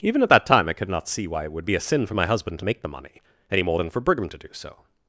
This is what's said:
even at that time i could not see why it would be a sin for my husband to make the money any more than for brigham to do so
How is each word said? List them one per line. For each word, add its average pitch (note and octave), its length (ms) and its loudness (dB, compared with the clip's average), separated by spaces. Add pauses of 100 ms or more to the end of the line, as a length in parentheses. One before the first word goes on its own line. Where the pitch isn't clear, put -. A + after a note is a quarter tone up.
even A#3+ 220 2
at A3 80 4
that A#2 160 8
time G2 240 4
i E2 40 -4
could G2 160 -6
not E2+ 180 -4
see G2+ 200 -6
why D#2 160 -6
it D2+ 80 -8
would E2 140 -8
be G2 100 0
a E2+ 40 0
sin C#3 260 0
for G#2+ 80 -8
my F#2 120 2
husband E2+ 340 -2
to F#2 60 -8
make G#2 180 -4
the - 80 -10
money C2+ 320 -16 (300)
any F#2+ 120 2
more E2+ 160 2
than E2+ 140 -2
for A#2+ 100 -4
brigham B2 280 0
to D2+ 100 -12
do - 140 -18
so - 240 -16 (320)